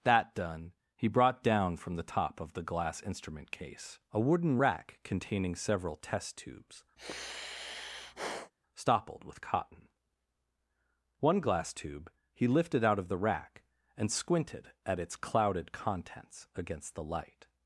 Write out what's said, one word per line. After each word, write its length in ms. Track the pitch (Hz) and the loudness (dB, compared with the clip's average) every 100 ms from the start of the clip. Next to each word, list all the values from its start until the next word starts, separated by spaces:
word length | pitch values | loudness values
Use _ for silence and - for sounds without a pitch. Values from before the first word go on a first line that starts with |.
That 300 | 127 117 - | 8 6 4
done, 400 | - 87 80 85 _ _ _ | -4 -4 -6 -10 _ _ _
he 100 | 113 | 2
brought 360 | 120 127 123 | 6 6 6
down 340 | 117 107 92 82 | 4 6 4 0
from 180 | - | -4
the 80 | 85 | -6
top 360 | - - 80 - | -2 0 -2 -4
of 140 | 78 | -8
the 100 | - | -6
glass 400 | 82 85 82 - | -4 -2 -2 -4
instrument 480 | 90 90 - 78 - | -8 -8 -8 -12 -12
case 480 | - 69 - - - _ | -12 -12 -12 -16 -18 _
a 80 | 107 | 0
wooden 380 | 123 175 170 | 4 4 4
rack 460 | 127 135 90 - - | 4 4 2 -8 -20
containing 520 | - 95 - 101 92 | -4 -4 0 0 0
several 420 | 85 - 101 90 76 | -2 0 0 0 -6
test 400 | - 101 - - | -4 -6 -6 -12
tubes, 480 | - 62 - - _ _ - - - - - - - - - - - - - - - _ _ | -14 -16 -18 -20 _ _ -12 -10 -10 -10 -10 -12 -12 -12 -12 -14 -14 -8 -8 -6 -12 _ _
stoppled 500 | - - 113 - - | -4 2 2 2 -14
with 160 | 92 - | -14 -14
cotton. 480 | - 92 - - _ _ _ _ _ _ _ _ _ _ _ _ _ _ | -2 -2 -2 -16 _ _ _ _ _ _ _ _ _ _ _ _ _ _
One 220 | 143 196 | 2 4
glass 320 | 131 87 82 | 2 0 -2
tube 380 | - 78 73 82 _ _ | -10 -10 -10 -14 _ _
he 140 | _ 120 | _ 4
lifted 380 | 139 165 131 | 4 4 4
out 140 | 110 101 | 4 4
of 100 | 90 | 0
the 80 | 92 | 0
rack 460 | 107 82 - - _ _ _ - | 0 0 -4 -20 _ _ _ -4
and 140 | 107 | -2
squinted 600 | - - 170 - - - _ | -2 0 0 0 -10 -16 _
at 140 | - 90 | -2 -2
its 180 | 85 - | -4 -8
clouded 560 | - 117 104 90 80 | 0 2 2 0 -4
contents 760 | - - 92 - - - - - | -6 -4 -4 -6 -16 -18 -20 -12
against 400 | - 85 78 - | -10 -6 -8 -8
the 100 | - | -10
light. 420 | 78 80 - _ - _ | -6 -6 -6 _ -20 _